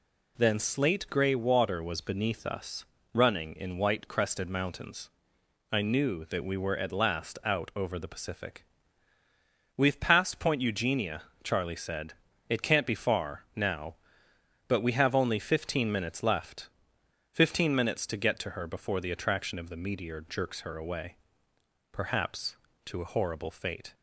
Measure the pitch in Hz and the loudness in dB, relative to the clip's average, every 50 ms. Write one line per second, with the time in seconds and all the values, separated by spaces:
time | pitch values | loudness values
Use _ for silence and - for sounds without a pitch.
0 | _ _ _ _ _ _ _ - 120 113 107 107 - - - 139 139 156 190 202 | _ _ _ _ _ _ _ 6 6 6 6 4 0 -2 0 2 4 4 2 2
1 | - - - 139 139 139 135 123 113 123 127 123 117 101 92 85 82 85 85 - | -4 -2 2 2 4 4 2 2 2 4 6 6 6 4 2 -2 -2 -4 -6 -6
2 | - - 95 98 107 113 110 - - - - - - - - - - _ _ _ | -4 -4 -2 0 0 -2 -2 -4 -6 -6 -6 -6 -8 -12 -12 -12 -14 _ _ _
3 | _ _ - 113 123 123 104 85 80 78 - - 92 92 90 87 101 101 107 104 | _ _ 4 4 4 4 4 0 -6 -8 -8 -6 -6 -6 -2 2 2 2 2 0
4 | - _ - - 104 - - - 92 87 95 92 92 90 85 - - - - - | -4 _ 0 0 0 0 -2 -4 -4 -2 -2 -2 -2 -4 -6 -8 -12 -12 -12 -14
5 | - - _ _ _ _ _ _ _ _ _ _ _ _ 107 104 104 104 117 135 | -14 -16 _ _ _ _ _ _ _ _ _ _ _ _ 0 0 2 2 2 2
6 | 147 127 95 80 78 - - 87 - 95 95 95 95 98 95 - 95 - - 98 | 2 0 -2 -4 -6 -4 -4 -4 -2 -2 -2 0 0 0 0 0 -2 -4 0 2
7 | 110 107 87 78 - - - - - 110 101 90 80 - _ 101 95 87 92 87 | 2 2 2 -2 -6 -8 -14 -6 -2 0 0 0 -2 -6 _ -4 -4 -4 -4 -6
8 | 82 85 - - - - 90 - - 87 - - _ _ _ _ _ _ _ _ | -6 -8 -10 -10 -8 -8 -8 -8 -12 -14 -14 -16 _ _ _ _ _ _ _ _
9 | _ _ _ _ _ _ _ _ _ _ _ _ _ _ _ - 135 143 139 - | _ _ _ _ _ _ _ _ _ _ _ _ _ _ _ 4 4 4 4 2
10 | - - 170 175 185 - - - - 170 156 131 127 120 104 - 113 127 139 135 | 4 6 6 6 6 0 -6 0 2 2 2 4 2 0 0 0 0 0 2 0
11 | 104 82 76 78 - - _ _ - - - 98 90 85 82 - - - 82 78 | -2 -4 -6 -10 -12 -16 _ _ -2 0 0 0 0 -2 -4 -6 -6 -6 -6 -6
12 | 78 78 - _ _ _ _ _ _ _ 117 113 - - 156 147 123 - 110 - | -6 -8 -12 _ _ _ _ _ _ _ -2 -2 2 2 2 4 4 0 -4 0
13 | - 127 113 95 80 73 73 - - _ _ 107 104 98 85 76 76 82 - _ | 2 2 2 2 2 -4 -8 -12 -16 _ _ 0 0 0 0 -2 -6 -10 -10 _
14 | _ _ _ _ _ _ _ _ _ _ _ _ _ _ 127 104 113 123 113 127 | _ _ _ _ _ _ _ _ _ _ _ _ _ _ 0 2 2 0 4 4
15 | 139 127 123 135 131 120 113 104 - - 156 151 - - - 139 120 110 104 98 | 4 4 4 4 4 4 0 0 2 0 0 0 0 -2 -2 0 0 2 0 0
16 | 90 82 - - - 110 104 82 - - - - - - _ _ _ _ _ _ | -2 -4 -6 0 2 2 2 2 -2 -8 -16 -18 -18 -18 _ _ _ _ _ _
17 | _ _ _ _ _ _ _ - 165 160 - - 170 156 139 131 123 113 - - | _ _ _ _ _ _ _ 2 2 4 4 0 2 2 4 2 2 0 -2 -4
18 | - - - 104 104 107 - - - 101 - 98 87 82 92 90 - - 101 92 | -6 -6 -4 0 0 0 0 0 -8 -8 -6 -6 -6 -6 -6 -6 -4 -2 -2 -2
19 | 90 90 87 - - 110 101 95 - - - 90 85 85 87 82 90 101 101 87 | 0 -2 -4 -2 0 0 0 0 -2 -6 -8 -8 -8 -8 -8 -6 -4 -6 -4 -6
20 | 92 - 80 78 82 - - - 90 - - - - 85 80 80 80 85 90 82 | -6 -8 -8 -10 -10 -8 -4 -4 -4 -4 -6 -10 -10 -8 -8 -8 -6 -4 -4 -4
21 | 80 87 - _ _ _ _ _ _ _ _ _ _ _ _ _ _ _ - - | -6 -10 -14 _ _ _ _ _ _ _ _ _ _ _ _ _ _ _ -6 -6
22 | 98 - - 110 87 - - - - - - _ _ _ _ _ _ - - 90 | -4 0 0 0 0 -2 -6 -8 -8 -10 -10 _ _ _ _ _ _ -8 -6 -6
23 | 85 - - 117 98 87 82 78 - 85 - - - 92 80 - - - - _ | -8 -2 -2 -2 0 0 -2 -4 -6 -8 -8 -6 -6 -6 -6 -6 -12 -18 -18 _